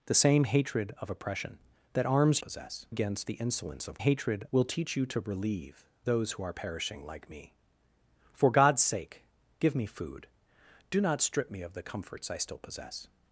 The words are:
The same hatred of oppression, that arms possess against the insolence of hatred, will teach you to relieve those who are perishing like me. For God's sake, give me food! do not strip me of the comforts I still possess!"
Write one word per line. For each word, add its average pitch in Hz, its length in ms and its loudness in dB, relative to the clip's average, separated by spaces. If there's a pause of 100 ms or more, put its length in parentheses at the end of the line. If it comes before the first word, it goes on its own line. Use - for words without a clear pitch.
The - 80 -2
same 143 320 6
hatred 117 540 0
of 98 100 -8
oppression, - 480 -8 (360)
that 127 120 2
arms 143 360 6
possess - 520 -10
against 104 380 -2
the 117 80 -4
insolence 117 520 -6
of - 160 -12
hatred, 123 540 0
will 127 140 6
teach 160 320 -4
you 131 100 0
to 120 140 -4
relieve 98 680 -4 (180)
those 117 280 0
who 98 100 -8
are 87 100 -6
perishing 82 520 -8
like 78 240 -14
me. 76 240 -16 (800)
For 135 180 6
God's 139 320 6
sake, - 420 -4 (340)
give 151 160 2
me 117 120 -2
food! 69 400 -10 (640)
do 196 100 2
not 160 200 2
strip - 300 0
me 98 120 -8
of 87 100 -10
the 90 100 -10
comforts - 480 -8
I 85 60 -4
still - 220 -8
possess!" - 480 -14 (240)